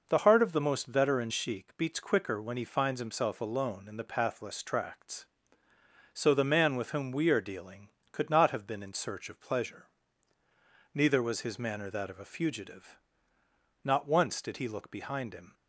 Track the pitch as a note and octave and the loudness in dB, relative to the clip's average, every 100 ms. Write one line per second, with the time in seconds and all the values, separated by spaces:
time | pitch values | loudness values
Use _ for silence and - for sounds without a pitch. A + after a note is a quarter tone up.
0 | _ D#3+ G#3 A3+ A3 D#3 C#3+ C3+ - C3 | _ 4 8 6 6 2 0 -2 0 2
1 | C#3 C3 A#2 - - G2 - - D#3+ - | 4 2 0 -4 -4 -6 -8 -6 -6 -6
2 | - G3 - G#2+ G#2+ B2 A#2 - C3+ B2+ | 0 0 0 -4 -4 -6 -4 0 0 -2
3 | A2+ - A#2 G2 A2 B2+ C3+ F#2+ G2+ G#2+ | -6 -2 -2 -2 -4 -2 -4 -6 -10 -10
4 | A2 - A2+ - G#2 - - A#2+ F2 - | -6 -2 -2 -2 -12 -10 -4 -2 -4 -12
5 | - - - _ _ _ _ _ _ _ | -16 -16 -16 _ _ _ _ _ _ _
6 | _ - D3+ C#3 C#3 D#3 D#3 B2+ A#2 D3 | _ 2 4 4 4 4 4 2 -2 -4
7 | C3+ C3 E3 B2+ F#2+ F#2+ F#2 G2 G2+ _ | -4 0 2 2 2 -10 -12 -18 -20 _
8 | _ - D3+ D#3 D#3+ B2 G#2 G#2 G2 - | _ -6 2 4 4 2 -6 -10 -8 -8
9 | - G2 - - - B2+ A2+ - _ _ | -8 -8 -10 -16 -4 -2 -2 -8 _ _
10 | _ _ _ _ _ _ _ _ _ C#3+ | _ _ _ _ _ _ _ _ _ 2
11 | D3 C3 A#2 A2+ A#2+ G#2 A#2+ G#2 G2+ G2+ | 4 4 2 -2 -6 -4 -6 -4 -6 -4
12 | G2 F#2+ G2+ - E3 A2 F#2+ F#2 - - | -6 -8 -16 -4 -4 -4 -12 -16 -20 -20
13 | _ _ _ _ _ _ _ _ C3+ C3+ | _ _ _ _ _ _ _ _ 0 0
14 | C3+ D#3+ C#3+ - - - A#2+ G#2 - G#2 | 4 2 2 -2 -8 -6 -6 -6 -8 -12
15 | - C#3 A#2+ F2+ F2+ _ | -6 -6 -6 -10 -18 _